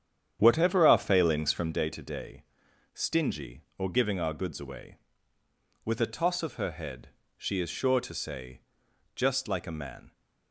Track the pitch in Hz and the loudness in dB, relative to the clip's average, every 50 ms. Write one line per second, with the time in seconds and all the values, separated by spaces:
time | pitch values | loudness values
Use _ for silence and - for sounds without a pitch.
0 | _ _ _ _ _ _ _ _ 101 117 - 160 165 180 185 190 165 147 123 107 | _ _ _ _ _ _ _ _ 6 6 8 8 2 2 4 6 8 8 8 6
1 | - - 98 92 87 82 78 76 78 - - - 85 82 76 85 78 80 - 82 | 6 4 4 6 6 4 4 2 0 -2 -2 -2 -2 -2 0 -2 -2 -2 -4 -8
2 | 67 67 76 67 62 55 55 67 _ _ _ _ _ _ _ _ _ _ _ - | -8 -8 -8 -8 -8 -10 -14 -18 _ _ _ _ _ _ _ _ _ _ _ -8
3 | - - - 165 160 127 95 78 69 58 60 73 _ _ _ - 95 95 87 123 | -6 -2 0 0 0 0 -2 -4 -8 -10 -12 -16 _ _ _ -4 -4 0 0 0
4 | 117 104 98 92 85 80 78 71 92 87 76 - 73 65 65 60 50 50 - _ | 0 2 0 0 -2 -2 -2 -2 -4 -6 -4 -8 -10 -10 -10 -12 -12 -16 -20 _
5 | _ _ _ _ _ _ _ _ _ _ _ _ _ _ _ _ _ 113 113 113 | _ _ _ _ _ _ _ _ _ _ _ _ _ _ _ _ _ -6 -2 -2
6 | 120 107 - - 165 180 175 - - 151 - - 107 90 80 - 82 71 65 64 | -2 -4 -2 0 0 0 0 0 -6 -6 -4 -4 -6 -6 -4 -6 -8 -8 -8 -10
7 | - - _ _ _ _ _ _ - - 101 92 87 82 - - - 131 131 127 | -16 -20 _ _ _ _ _ _ -6 -4 -2 -2 -2 -4 -4 -2 0 2 2 0
8 | - - - - - 80 71 65 64 64 64 - _ _ _ _ _ _ _ _ | -2 -4 -10 -8 -8 -8 -8 -8 -10 -12 -16 -18 _ _ _ _ _ _ _ _
9 | _ _ _ - 123 135 131 - - - 98 90 - 90 82 78 71 65 58 50 | _ _ _ -2 -2 0 0 -2 -4 -2 -4 -4 -4 -6 -6 -6 -6 -8 -10 -14
10 | 50 - _ _ _ _ _ _ _ _ | -20 -20 _ _ _ _ _ _ _ _